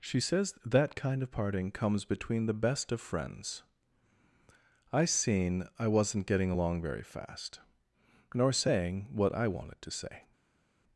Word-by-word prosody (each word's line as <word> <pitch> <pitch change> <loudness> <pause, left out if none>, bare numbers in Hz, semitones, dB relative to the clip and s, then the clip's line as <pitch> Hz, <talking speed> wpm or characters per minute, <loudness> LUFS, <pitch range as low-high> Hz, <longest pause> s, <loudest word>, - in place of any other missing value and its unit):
She 130 - 0
says 185 +10 +1
that 130 +5 +4
kind 135 -1 -2
of 130 - -8
parting 100 -4 -2
comes 105 -2 0
between 105 +3 -2
the 110 - +1
best 115 +5 0
of 115 - -1
friends. 80 - -6 1.3
I 155 +6 +5
seen 95 - +2
I 115 - +1
wasn't 105 -2 +2
getting 95 -2 +2
along 85 -1 0
very 75 -4 -5
fast, - - -11 0.7
nor 125 +2 +4
saying 100 -5 +1
what 100 -2 +3
I 115 +1 +1
wanted 90 - -7
to - - -13
say. - - -8
105 Hz, 150 wpm, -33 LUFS, 95-125 Hz, 1.3 s, I